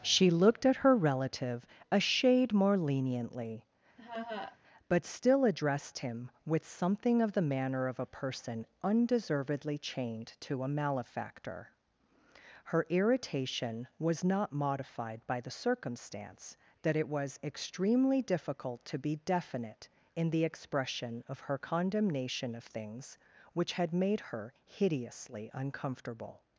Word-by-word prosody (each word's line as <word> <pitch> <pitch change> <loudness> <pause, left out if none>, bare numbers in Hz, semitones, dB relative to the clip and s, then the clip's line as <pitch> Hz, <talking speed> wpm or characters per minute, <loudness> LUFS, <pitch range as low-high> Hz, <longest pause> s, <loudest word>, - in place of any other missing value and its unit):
She 180 +10 +8
looked 205 +9 +6
at 260 0 +7
her 270 -1 +8
relative 130 - 0 0.2
a 200 - +6
shade 255 +4 +5
more 200 0 +6
leniently, 125 - -2 1.2
but 175 -1 +3
still 260 +1 +4
addressed 145 - 0
him 125 -1 -7
with 160 0 0
something 225 +6 +2
of 225 -2 +3
the 200 - +1
manner 130 -4 0
of 130 -1 -5
a 130 - -3
person 120 -4 -7 0.2
undeservedly 160 - +1
chained 120 -6 -6
to 130 -3 -4
a - - -3
malefactor. 145 -4 -4 1.0
Her 165 0 +2
irritation 135 - 0
was 165 +1 0
not 195 +3 +2
modified 135 -5 -4
by 130 -1 -1
the 130 +2 -11
circumstance 140 - -5 0.3
that 155 -1 +2
it 155 - +1
was 140 -2 -4
extremely 240 - +2
difficult 145 - -4
to 150 - -5
be 150 +3 -3
definite 130 -11 -3 0.3
in 165 0 +1
the 165 0 +2
expression 130 -6 -3
of 135 0 -9
her 140 - -3
condemnation 165 - -1
of 115 +1 -12
things 110 +5 -11 0.4
which 175 0 -1
had 175 -2 -1
made 190 +4 +2
her 115 +1 -9
hideously 120 - -3
uncomfortable. 130 -3 -8
145 Hz, 125 wpm, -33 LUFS, 125-185 Hz, 1.2 s, She